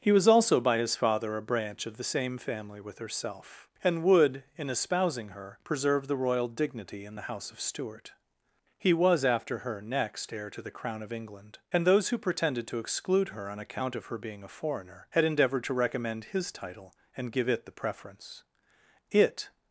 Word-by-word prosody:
He 205 - +4
was 200 +1 +7
also 225 - +8
by 120 -1 +3
his 115 0 +1
father 110 -1 +1
a 110 - -6
branch 110 -2 -2
of 110 -1 -10
the 125 - -7
same 125 -1 -2
family 105 -3 -7
with 100 -1 -13
herself; - - -8
and 170 -3 +2
would, 155 -7 +6
in 150 -2 -6
espousing 135 - 0
her, 100 0 -14
preserve 140 -2 +1
the 145 - 0
royal 125 -2 +1
dignity 115 - -5
in 105 +1 -13
the 105 - -9
house - - -7
of - - -20
Stuart: - - -6 0.6
he 185 - +4
was, 170 -4 +4
after 120 -3 +1
her, 115 -5 -6
next 110 0 -3
heir 105 -1 -7
to - - -10
the - - -10
crown 110 -1 -7
of 110 - -13
England; 105 -2 -11
and 175 -1 +2
those 190 +1 +6
who 240 - 0
pretended 165 - -1
to 120 - -4
exclude 190 - +1
her 100 -2 -9
on 100 +1 -8
account 130 +4 -5
of - - -9
her 115 - -4
being 105 -2 -10
a 95 - -15
foreigner, 95 - -7
had 165 - +5
endeavored 135 -5 +3
to 135 - -2
recommend 120 -3 -1
his 190 -2 -3
title, 95 0 -12 0.2
and 125 -3 -6
give 125 0 0
it 120 - +1
the - - -16
preference. - - -9 0.7
It - - +4
125 Hz, 200 wpm, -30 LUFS, 110-155 Hz, 0.7 s, also